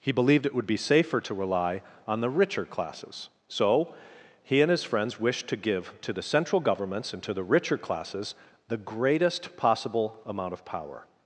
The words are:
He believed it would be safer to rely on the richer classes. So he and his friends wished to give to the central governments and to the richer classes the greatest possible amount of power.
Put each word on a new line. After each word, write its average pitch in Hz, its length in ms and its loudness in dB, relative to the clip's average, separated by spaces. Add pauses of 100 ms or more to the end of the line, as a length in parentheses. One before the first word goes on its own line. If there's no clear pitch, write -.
He 139 100 -2
believed 131 340 4
it 139 100 -2
would 117 100 0
be 104 120 2
safer 147 440 4
to - 120 -8
rely 92 500 0 (240)
on 110 140 0
the 120 80 0
richer 156 360 0
classes. - 640 -8 (200)
So 123 460 2 (480)
he 135 180 2
and 156 100 6
his 175 120 2
friends 110 360 -2
wished 117 300 0
to 117 80 -2
give 95 360 -2 (100)
to 117 100 -6
the 90 100 -4
central 170 380 2
governments 101 520 -2
and 95 100 -10
to 107 100 -6
the 95 100 -4
richer 131 360 2
classes 95 560 -6 (340)
the 117 80 -2
greatest 135 800 0
possible 110 720 0
amount 95 260 -4
of 90 120 -10
power. 73 420 -10 (200)